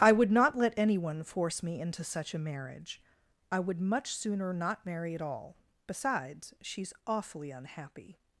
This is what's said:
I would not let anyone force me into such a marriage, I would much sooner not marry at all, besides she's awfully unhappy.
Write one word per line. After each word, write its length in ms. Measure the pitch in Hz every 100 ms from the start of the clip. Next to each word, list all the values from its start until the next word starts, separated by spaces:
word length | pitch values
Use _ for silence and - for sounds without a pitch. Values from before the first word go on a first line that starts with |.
I 80 | 220
would 200 | 214 220
not 260 | 226 277 254
let 160 | 240 214
anyone 440 | 214 196 165 156
force 400 | 160 185 165 -
me 180 | 170 165
into 240 | 170 165
such 300 | 165 165 151
a 60 | 156
marriage, 640 | 156 143 131 131 165 - _ _ _ _ _
I 80 | 185
would 200 | 180 175
much 300 | 190 233 -
sooner 360 | - 220 202 185
not 320 | 180 170 220
marry 300 | 180 170 170
at 80 | 165
all, 360 | 156 120 - - _ _
besides 720 | - 185 269 220 131 151 - -
she's 320 | - - 190 -
awfully 460 | - 220 - 160 147
unhappy. 680 | 131 135 - 139 - - 175 _ _